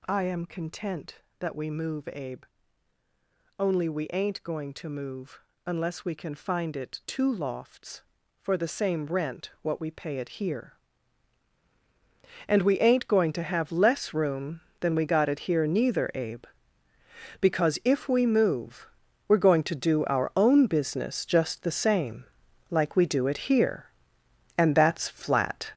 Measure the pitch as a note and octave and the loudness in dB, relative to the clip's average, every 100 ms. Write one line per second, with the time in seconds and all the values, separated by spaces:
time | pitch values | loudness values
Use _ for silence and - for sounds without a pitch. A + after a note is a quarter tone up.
0 | - G3 F#3 F3 E3+ - D#3+ - G3+ F3 | -2 -2 -2 -4 -6 -8 -8 -6 -6 -6
1 | - - _ _ F3 - D#3 D3+ D#3+ D3+ | -10 -20 _ _ -8 -6 -6 -4 -6 -6
2 | - C#3+ C3 B2+ _ _ _ _ _ _ | -10 -10 -10 -12 _ _ _ _ _ _
3 | _ _ _ _ _ - G3 F#3 E3 D3+ | _ _ _ _ _ -4 0 0 0 -4
4 | D#3 F#3 G3+ G3 - D#3+ C#3+ C3+ D#3+ C#3+ | -4 -2 -4 -4 -8 -6 -8 -10 -10 -8
5 | C#3 C3 C3 - _ _ - E3+ E3 - | -8 -10 -14 -20 _ _ -6 -2 -4 -4
6 | F3+ D#3+ E3 D3 - F3 E3 C#3 B2+ - | -8 -6 -8 -8 -4 -4 -4 -6 -10 -12
7 | - - C4+ G#3+ C#3 B2 A#2+ - - - | -10 -2 -2 -2 -6 -6 -12 -20 -18 -18
8 | _ _ _ _ - F#3 E3+ - G3+ E3 | _ _ _ _ -2 -2 -2 -2 -2 0
9 | D3 F3+ D3 A#2+ - _ D#3 D3 D#3 - | -2 -2 -4 -6 -16 _ -4 -4 -6 -8
10 | E3 C#3 A#2+ - F#3+ B2+ - _ _ _ | -6 -6 -6 -6 -4 -4 -10 _ _ _
11 | _ _ _ _ _ _ _ _ _ _ | _ _ _ _ _ _ _ _ _ _
12 | _ _ - - - G#3 F#3 G3 A3+ B3+ | _ _ -20 -20 0 2 4 4 4 4
13 | - G3+ E3 D#3+ D#3+ F3 D#3 E3+ G#3+ C4+ | 2 2 2 -2 -4 -4 -4 2 2 2
14 | - D#3 D3 C3+ C#3 D#3+ _ _ F3 D#3+ | -4 -2 -2 -4 -8 -12 _ _ 0 0
15 | D#3 D#3+ D3 C#3+ - E3+ D3+ F#3 B3+ E3+ | 2 2 2 -2 0 0 2 2 0 0
16 | B2+ - A2+ A#2 - _ _ _ _ _ | -4 -4 -8 -10 -16 _ _ _ _ _
17 | _ - - - F#3+ F#3 E3+ - A#3+ C#4 | _ -20 -20 2 2 4 0 2 2 2
18 | - B3+ B3 A3 G#3+ C3 A2+ - - _ | 2 2 4 4 2 0 -6 -16 -20 _
19 | _ _ _ G3+ F#3+ E3 - D3 E3 D#3 | _ _ _ 6 8 6 2 -2 2 2
20 | - C3+ C3 - A3 C#4+ C4+ D#3 C3+ C3+ | 2 0 0 4 6 6 6 2 0 -4
21 | B2 - - E3 D#3+ - E3+ - A3 G3+ | -4 -6 2 2 2 -4 -6 0 2 2
22 | C3 A2+ - _ _ _ _ E3 D3+ - | -2 -8 -18 _ _ _ _ 0 2 2
23 | F3 C#3 B2+ C#3+ - C4 F3+ - - _ | 2 2 0 -2 0 2 2 -2 -16 _
24 | _ _ _ _ _ - E3 D3 D#3 - | _ _ _ _ _ 0 4 6 4 2
25 | - - - B2 - - - | -10 -10 0 0 0 -6 -12